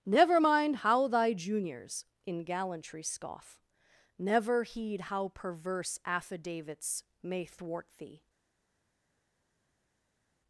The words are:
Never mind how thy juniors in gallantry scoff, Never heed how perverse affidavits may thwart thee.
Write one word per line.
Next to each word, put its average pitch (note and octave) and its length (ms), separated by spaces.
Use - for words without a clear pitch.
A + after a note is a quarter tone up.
Never E4 340
mind D4+ 380
how A#3+ 300
thy A3+ 260
juniors F3 720
in E3+ 180
gallantry E3+ 600
scoff, - 580
Never A3+ 460
heed G#3+ 380
how G3 280
perverse F3+ 760
affidavits E3+ 1000
may F3 240
thwart E3+ 420
thee. - 260